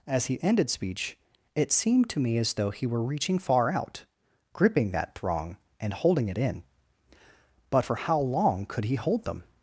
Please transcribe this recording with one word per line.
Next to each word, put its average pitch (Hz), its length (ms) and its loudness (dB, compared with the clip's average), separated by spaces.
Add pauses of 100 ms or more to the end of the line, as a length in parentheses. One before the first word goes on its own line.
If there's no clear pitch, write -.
As 131 180 0
he 123 160 -2
ended 196 280 2
speech, - 480 -6 (380)
it 147 160 0
seemed 240 380 4
to - 100 -2
me 117 180 2
as 113 160 0
though 101 180 0
he - 140 -6
were 117 180 0
reaching 151 360 -2
far 127 320 2
out, - 340 -6 (480)
gripping 147 380 2
that 82 240 -4
throng 85 420 -4 (220)
and 104 140 -4
holding 147 360 2
it 90 80 -4
in. 90 260 -2 (1040)
But 131 160 2
for 113 140 -2
how 160 220 0
long 131 480 0
could - 180 -4
he 123 100 0
hold 220 300 -2
them? 87 200 -8 (180)